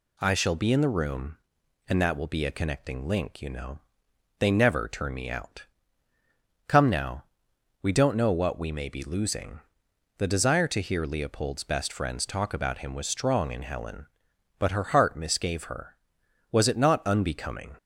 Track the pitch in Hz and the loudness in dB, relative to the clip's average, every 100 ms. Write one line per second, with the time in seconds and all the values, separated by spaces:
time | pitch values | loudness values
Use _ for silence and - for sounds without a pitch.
0 | _ _ 98 95 95 82 104 131 147 98 | _ _ 0 2 2 2 4 4 4 2
1 | 73 67 69 78 _ _ _ _ - 92 | 0 -2 -6 -12 _ _ _ _ 0 2
2 | 87 73 80 80 69 - 82 71 - 65 | 4 0 -2 -2 -2 -2 -4 -4 -6 -6
3 | 71 101 69 - 71 65 64 69 _ _ | -2 -2 -2 -8 -10 -8 -10 -12 _ _
4 | _ _ _ _ 104 101 120 73 57 - | _ _ _ _ 2 6 4 2 -4 -6
5 | 71 65 64 62 - - - _ _ _ | -6 -6 -6 -8 -8 -18 -20 _ _ _
6 | _ _ _ _ _ _ - 147 139 82 | _ _ _ _ _ _ 4 6 6 2
7 | 67 64 - _ _ _ _ _ 98 95 | -2 -8 -14 _ _ _ _ _ 2 4
8 | 139 107 117 85 87 - 80 76 69 67 | 4 4 2 2 0 0 -4 -4 -6 -8
9 | 69 90 107 - - - _ _ _ _ | -6 -2 -2 -4 -8 -16 _ _ _ _
10 | _ - 95 95 127 165 165 110 92 90 | _ -4 0 2 4 4 2 -2 -2 -2
11 | 76 76 71 - 73 69 - 71 - - | 0 -2 -4 -4 -6 -6 -4 -4 -4 -6
12 | 65 64 - 98 101 85 67 65 69 67 | -6 -4 -4 -2 -4 -2 -4 -4 -8 -6
13 | 69 - 131 127 71 62 67 65 58 50 | -6 -2 0 0 0 -4 -6 -8 -8 -12
14 | - _ _ _ _ _ 98 101 - 147 | -18 _ _ _ _ _ 0 0 4 4
15 | 104 78 80 - 90 82 - - - _ | 4 0 -4 -2 -2 -4 -6 -12 -12 _
16 | _ _ _ _ _ 113 110 120 147 160 | _ _ _ _ _ 2 4 4 4 4
17 | 101 104 87 76 - 53 - 71 | 2 2 2 -2 -8 -10 -12 -18